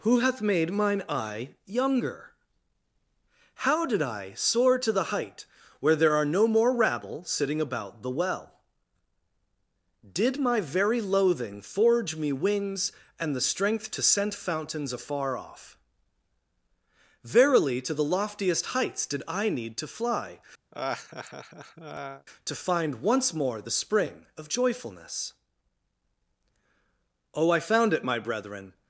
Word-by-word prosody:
Who 235 +2 +4
hath 260 0 +1
made 185 -5 +1
mine 205 -1 +1
eye 115 -4 -4 0.2
younger? 250 +4 -1 1.2
How 335 +2 +1
did 220 - 0
I 105 -8 -5
soar 255 - +4
to 240 -3 +1
the 195 -5 -1
height, - - -6 0.3
where 155 +3 +4
there 155 -1 +4
are 150 0 +3
no 190 +9 +4
more 225 +3 +4
rabble 135 - 0
sitting 155 -2 -1
about 115 -7 -6
the 125 - -5
well?" 175 +8 -4 1.5
Did 255 - 0
my 240 -5 +2
very 200 - +1
loathing 180 - +1
forge 220 - +2
me 150 -2 -2
wings 195 +5 -1 0.3
and 155 -4 -2
the 125 - -3
strength 215 +7 +1
to - - -5
scent 205 0 +5
fountains 155 -7 -4
afar 135 +1 -4
off? - - -15 1.5
Verily 135 - +5
to 145 +5 -3
the 150 0 0
loftiest 195 +1 0
heights 255 0 -1
did 140 -1 -4
I 210 +3 0
need 115 - -5
to 155 - -5
fly, 235 +1 -4 2.0
to - - -4
find 165 -8 -2
once 255 +2 +3
more 130 -8 -2
the 115 - -10
spring 210 - 0
of 155 -1 -13
joyfulness." 240 - -2 2.0
Oh, 160 +3 +2
I 170 -1 +4
found 225 +2 +3
it, 160 - +1
my 125 -2 0
brethren 105 -4 -7
175 Hz, 130 wpm, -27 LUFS, 135-220 Hz, 2.0 s, scent